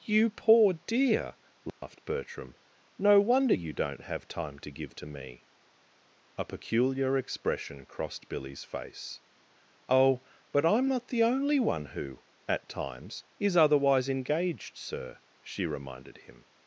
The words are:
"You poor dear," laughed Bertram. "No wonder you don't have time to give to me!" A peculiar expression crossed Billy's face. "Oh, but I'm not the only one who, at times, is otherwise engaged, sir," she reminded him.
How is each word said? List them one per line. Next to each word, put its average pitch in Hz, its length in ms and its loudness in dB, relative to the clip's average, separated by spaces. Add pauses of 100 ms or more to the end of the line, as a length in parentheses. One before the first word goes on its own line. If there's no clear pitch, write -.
"You 214 260 4
poor 220 440 6
dear," 185 640 0 (280)
laughed - 420 -12
Bertram. 67 500 -6 (420)
"No 202 220 6
wonder 240 340 2
you 82 220 0
don't 73 300 -2
have 80 240 -6
time 73 320 -6
to - 120 -10
give 71 240 -8
to - 100 -12
me!" 67 420 -12 (920)
A 95 80 -4
peculiar 131 720 0
expression 73 680 -4
crossed - 440 -8
Billy's 69 340 -6
face. - 580 -10 (640)
"Oh, 131 360 4 (280)
but 143 140 2
I'm 240 240 2
not 262 200 -2
the 233 160 2
only 269 360 2
one 87 260 0
who, 69 360 -6 (260)
at 90 200 -2
times, 71 560 -8 (160)
is 196 160 0
otherwise 139 540 4
engaged, 147 680 -2
sir," 64 420 -8 (220)
she - 240 -6
reminded 67 520 -8
him. 60 300 -20 (200)